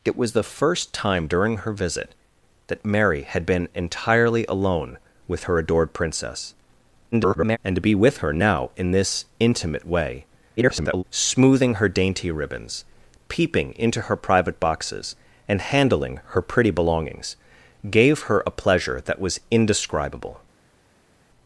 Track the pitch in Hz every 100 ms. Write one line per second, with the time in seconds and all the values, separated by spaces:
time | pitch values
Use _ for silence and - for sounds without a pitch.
0 | 117 101 117 110 101 - 143 180 - -
1 | 104 92 78 87 107 110 113 101 90 -
2 | - - _ _ _ _ - - 107 104
3 | 104 73 - 92 82 90 85 - 87 -
4 | - 113 117 117 110 98 98 85 65 60
5 | _ _ - 85 - 85 80 82 80 -
6 | 82 - 60 - - _ _ _ _ _
7 | _ 117 95 101 107 110 101 90 107 101
8 | 120 - 78 78 104 82 62 - 90 95
9 | 95 - - _ 117 120 85 73 82 85
10 | 73 64 - _ _ - 123 - 76 92
11 | - - - - 131 135 127 104 104 90
12 | 95 92 90 78 71 60 57 - - -
13 | - _ _ - 165 92 69 - 117 113
14 | - 101 - 92 87 - 82 80 - 50
15 | - - _ _ - 101 - 139 135 90
16 | 65 62 - 92 - - 110 85 85 82
17 | 73 - - - _ - - _ 104 110
18 | 127 151 - 104 - - 101 90 - 64
19 | - - 90 - _ 117 110 101 - 78
20 | 69 - - - _ _ _ _ _ _
21 | _ _ _ _